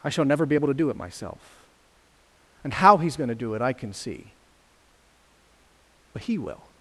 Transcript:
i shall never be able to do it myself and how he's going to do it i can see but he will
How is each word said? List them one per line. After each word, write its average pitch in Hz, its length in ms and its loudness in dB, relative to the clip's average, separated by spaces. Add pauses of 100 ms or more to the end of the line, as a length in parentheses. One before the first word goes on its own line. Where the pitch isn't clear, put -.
i 147 60 -2
shall 151 160 0
never 147 200 4
be 147 100 2
able 147 140 2
to 139 60 2
do 147 160 0
it - 60 -4
myself - 720 -14 (960)
and 135 100 -8
how 196 240 8
he's 156 180 -2
going 135 140 -4
to 113 60 -2
do 113 180 -6
it 110 80 -4
i 127 120 0
can 104 200 -10
see - 400 -12 (1800)
but 101 100 -12
he 226 160 -4
will 98 300 -10 (140)